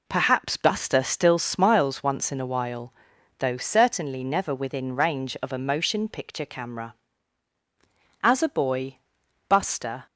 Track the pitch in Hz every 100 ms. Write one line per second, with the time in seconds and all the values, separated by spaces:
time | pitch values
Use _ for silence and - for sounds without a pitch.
0 | _ 180 - 254 - - 151 196 - 135
1 | 131 - 170 170 - - 185 190 139 131
2 | 139 135 - 135 127 127 123 120 120 _
3 | _ _ _ _ 131 123 - 214 240 -
4 | 147 131 131 156 185 135 135 139 131 127
5 | 165 143 131 - 135 127 135 151 - 208
6 | 214 - - - 147 - 120 117 113 -
7 | _ _ _ _ _ _ _ _ _ _
8 | _ _ 214 254 320 - 135 131 135 -
9 | _ _ _ _ _ 196 - - 120 131
10 | -